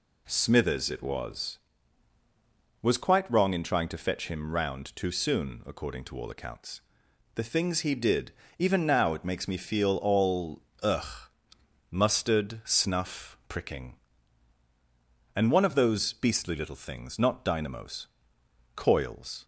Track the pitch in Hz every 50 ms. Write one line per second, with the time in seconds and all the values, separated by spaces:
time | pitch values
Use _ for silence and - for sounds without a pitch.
0 | _ _ _ _ _ - - - - - 120 123 95 87 73 67 64 - 67 -
1 | 67 67 67 64 60 55 52 - - - - _ _ _ _ _ _ _ _ _
2 | _ _ _ _ _ _ _ _ _ _ _ _ _ _ _ _ - 117 123 -
3 | - - 185 190 190 - 120 110 98 95 92 85 82 - 98 87 82 82 - 80
4 | - - 80 - - - 85 78 76 78 80 82 80 73 67 67 69 - _ -
5 | - 90 87 - - 151 143 101 76 67 60 58 - 69 71 - 78 71 65 65
6 | 64 - - 62 58 55 55 - - 58 58 - - - - - _ _ _ _
7 | _ _ _ _ _ _ _ - 113 - - 160 170 180 165 - - 151 139 120
8 | 113 110 90 71 65 - _ _ - - _ - 170 185 190 185 165 151 143 123
9 | 110 85 80 76 - 90 92 87 - - 95 87 - - 110 107 101 98 98 -
10 | - 104 101 98 98 95 92 90 87 80 76 - _ _ _ _ - 107 92 76
11 | - - - - - - _ _ _ _ - _ _ _ _ _ _ _ - 90
12 | 104 107 - - - 120 110 107 104 104 113 110 - - - - - 104 92 90
13 | 92 - - - - - - _ _ _ - 87 - - 76 67 64 64 - _
14 | _ _ _ _ _ _ _ _ _ _ _ _ _ _ _ _ _ _ _ _
15 | _ _ _ _ _ _ _ 101 107 113 139 180 202 175 135 139 123 117 110 98
16 | - - - _ - 120 107 - - - 85 71 73 71 69 - - - 69 60
17 | 62 - - - 113 127 - - - 98 85 80 76 69 62 57 50 - - -
18 | - _ _ _ _ _ _ _ _ _ _ _ _ _ _ - - 131 101 78
19 | 67 60 55 - - - - - -